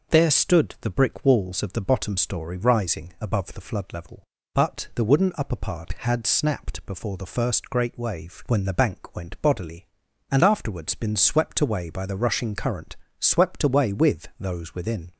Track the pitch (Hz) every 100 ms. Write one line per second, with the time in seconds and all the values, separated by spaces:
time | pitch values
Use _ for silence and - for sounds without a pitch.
0 | _ 160 165 - - 175 113 - 107 92
1 | 135 - 135 120 92 92 101 - 95 131
2 | - 98 - 87 80 90 113 113 92 -
3 | 85 - 101 104 - - - 107 - 85
4 | - - _ _ _ - 156 - - -
5 | 107 151 190 - 139 - - 82 80 -
6 | 120 120 - - 151 139 - - - 95
7 | 110 95 92 - 123 113 - 123 120 -
8 | 117 87 85 - - 110 95 90 120 87
9 | - - 85 - 151 139 82 85 _ _
10 | _ _ _ 135 180 214 - 90 76 -
11 | 107 107 - 156 - - 135 98 85 92
12 | 95 98 117 - 117 101 135 90 - -
13 | - _ - - 175 - 143 135 117 101
14 | 156 85 - - 95 87 82 - 87 107
15 | 87